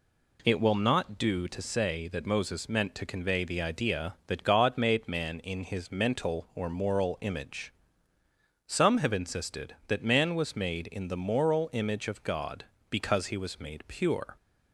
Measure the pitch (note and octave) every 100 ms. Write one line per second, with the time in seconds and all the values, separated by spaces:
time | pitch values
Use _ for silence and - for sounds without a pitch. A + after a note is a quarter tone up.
0 | _ _ _ _ - G#2+ A2 G#2 G#2+ D#3+
1 | - G#2 A2+ F#2 F2 - - A#2+ G2+ E2
2 | E2 F#2 F2 G#2+ F#2 E2+ - A2+ G2+ -
3 | F#2+ F#2+ F2+ F#2 F2 F2 E2 D#2+ A#2 D#2
4 | E2 - - F2+ - G#2 B2 B2+ A#2 A2+
5 | - E2+ E2 E2 - F#2+ - F#2+ F2 F#2+
6 | A#2 B2+ F2 E2 - - F2 F2 G2 G2
7 | F#2 E2 G#2+ E2 C2+ - - _ _ _
8 | _ _ _ _ _ _ - - F3+ A#3+
9 | C3 G2+ F2 F2+ - - D2 - - G#2
10 | A2 B2+ E3 E3 D3+ - F#2 E2 D#2+ G2+
11 | F#2 F2+ F#2 A#2 D#3+ D#3 D#3+ A#2 G#2+ G#2+
12 | - G#2 - E2 C#2+ - - _ _ G#2+
13 | - G2+ F2 G2+ F#2 - D#2 D2+ - -
14 | F3 A#2 - - _ _ _